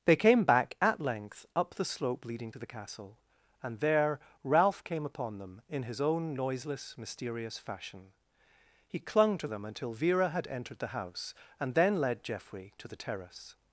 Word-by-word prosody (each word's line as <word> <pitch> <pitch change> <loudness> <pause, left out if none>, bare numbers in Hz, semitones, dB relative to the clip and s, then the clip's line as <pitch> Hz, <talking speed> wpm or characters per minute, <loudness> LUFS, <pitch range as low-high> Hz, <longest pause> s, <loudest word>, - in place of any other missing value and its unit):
They 165 - +10
came 225 +7 +8
back 125 -8 +5
at 220 +3 +5
length 110 -8 -5
up 175 +1 0
the 190 - -2
slope 125 -7 -3
leading 115 -1 -7
to 135 - -15
the 120 - -10
castle. 105 -1 -12 0.5
And 115 -4 -7
there 150 -1 +3 0.2
Ralph 175 +8 +5
came 160 -4 -4
upon 125 -8 -6
them 95 +1 -14
in 140 -3 -4
his 120 +3 -7
own 160 +1 +1
noiseless, 130 +1 -4
mysterious 115 -1 -6
fashion. 95 0 -11 0.7
He - - -6
clung 215 -2 +4
to - - -4
them 105 -1 -7
until 115 +3 -7
Vera 180 +9 +3
had 175 +1 -3
entered 125 -3 -8
the - - -4
house 90 -1 -6 0.2
and 130 -3 -3
then 180 +1 +5
led 125 -4 0
Geoffrey 100 -3 -9
to - - -12
the - - -13
terrace. 90 -3 -9
130 Hz, 180 wpm, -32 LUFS, 110-160 Hz, 0.7 s, They